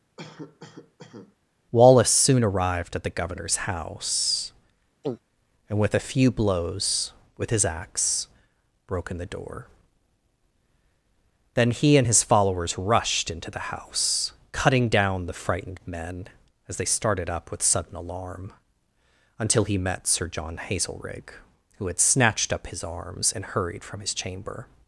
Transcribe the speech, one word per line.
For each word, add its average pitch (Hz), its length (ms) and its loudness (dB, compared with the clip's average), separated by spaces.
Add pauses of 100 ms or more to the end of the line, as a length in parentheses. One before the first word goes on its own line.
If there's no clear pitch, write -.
(1700)
Wallace 120 380 10
soon 131 320 6
arrived 90 540 0
at 85 80 -4
the 90 60 -2
governor's 85 480 -4
house, - 960 -4 (1160)
and 104 100 -2
with 104 160 2
a 104 60 2
few 131 320 2
blows 95 800 -2 (240)
with 101 140 -6
his 107 160 2
axe - 600 -4 (580)
broke 92 260 -6
in 87 60 -8
the 87 80 -8
door; 92 420 -12 (1900)
then 120 180 4
he 147 260 4
and 123 100 4
his 110 160 4
followers 95 560 2
rushed 98 500 0
into 82 220 -10
the - 220 -8
house, - 640 -4 (180)
cutting 127 360 2
down 98 380 2
the 85 60 -10
frightened - 520 -6
men 87 440 -10 (400)
as 98 80 -10
they 92 80 -4
started 92 440 -2
up 85 220 -8
with - 100 -10
sudden - 360 0
alarm, 92 560 -10 (880)
until 110 240 2
he 101 140 -2
met 92 280 -4
Sir - 220 -2
John 82 300 -8
Hazelrig, - 720 -8 (480)
who 95 100 -6
had 85 100 -6
snatched - 540 4
up - 160 -6
his - 160 -10
arms 87 500 -4
and 101 120 -8
hurried 95 360 -4
from - 200 -12
his - 120 -6
chamber. 98 540 -10 (200)